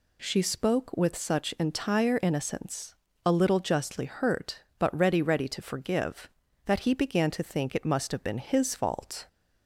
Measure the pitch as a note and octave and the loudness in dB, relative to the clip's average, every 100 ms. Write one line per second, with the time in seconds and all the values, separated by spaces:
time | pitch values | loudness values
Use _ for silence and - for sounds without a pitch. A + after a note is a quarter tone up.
0 | _ _ - G3 F3+ - A3 B3 B3+ - | _ _ -2 0 0 0 2 0 -2 0
1 | F3 - - D#3 - - D#3+ - - G#3 | 0 0 -2 -2 -2 -2 -2 -2 0 2
2 | A#3 B3 F3+ D3+ - - - - - _ | 2 2 2 0 -2 -8 -10 -12 -12 _
3 | _ _ F3 E3+ F#3 F#3+ F3+ D#3 - - | _ _ 2 4 4 4 2 0 0 -6
4 | C3+ - B3+ - - - _ _ E3+ D3+ | -8 -2 0 0 -6 -14 _ _ -2 2
5 | F#3 F3 D3+ D#3 C3+ - - C3+ - F3+ | 4 4 2 0 0 -8 -8 -8 -2 -2
6 | - - - _ _ _ - G3 B3 B3+ | -2 -6 -20 _ _ _ -2 0 2 0
7 | C#4 F3+ D#3 - E3 D#3 C3+ - D#3 C#3 | 2 4 2 0 -4 -2 -2 -2 0 0
8 | - C3+ - A2 - C4+ C4 - F#2 G#1+ | 0 -4 -4 -6 0 2 2 -2 -2 -4
9 | - - - _ _ _ | -8 -14 -14 _ _ _